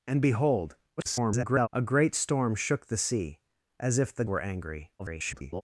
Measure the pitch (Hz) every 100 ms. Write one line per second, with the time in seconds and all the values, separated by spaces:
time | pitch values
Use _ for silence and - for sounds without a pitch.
0 | - 139 135 110 147 113 80 - _ -
1 | - - 113 113 127 131 117 127 117 135
2 | 156 - - 143 123 107 - 143 - 110
3 | - 120 80 78 _ _ _ _ 127 123
4 | 127 - 107 92 98 95 80 78 76 _
5 | 92 80 - - 69 87